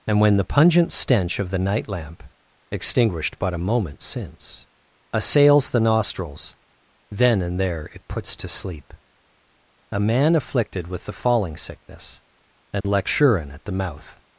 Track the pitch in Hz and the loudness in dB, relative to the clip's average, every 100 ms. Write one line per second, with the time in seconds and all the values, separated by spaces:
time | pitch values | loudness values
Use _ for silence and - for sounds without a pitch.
0 | - 104 107 101 98 - 170 165 165 - | 2 4 6 4 2 4 6 4 2 0
1 | - 117 87 - 92 92 95 107 - 90 | 2 2 2 -4 -2 -2 0 -2 -4 -8
2 | 78 80 - _ _ _ _ 101 - - | -8 -14 -18 _ _ _ _ -2 0 4
3 | 117 85 - - 95 85 90 120 85 73 | 2 0 -6 -4 -4 -2 0 0 -2 -4
4 | - 127 92 - - - - _ _ _ | -4 -2 -8 -8 -10 -10 -20 _ _ _
5 | _ 110 - 147 143 143 - 120 113 110 | _ 0 2 6 6 6 4 0 2 2
6 | 104 - 82 69 - - _ _ _ _ | 0 -4 -8 -8 -10 -12 _ _ _ _
7 | _ 98 123 104 87 90 95 82 76 - | _ 0 2 2 0 -2 -2 -4 -10 -16
8 | - - - - - - 95 80 - - | -10 -8 -6 -6 -4 -4 -4 -10 -14 -20
9 | _ _ _ _ _ _ _ _ _ 101 | _ _ _ _ _ _ _ _ _ -2
10 | 104 120 151 165 - 127 110 95 87 90 | 0 2 2 0 0 -2 -2 -6 -6 -8
11 | - - 123 120 90 80 - - - - | -8 -4 0 0 -2 -6 -8 -8 -16 -14
12 | - - _ _ _ _ _ 101 98 101 | -14 -14 _ _ _ _ _ -4 0 0
13 | - - 143 95 73 73 - 92 92 76 | 0 2 4 4 -2 -10 -6 -4 -4 -6
14 | - - _ | -16 -20 _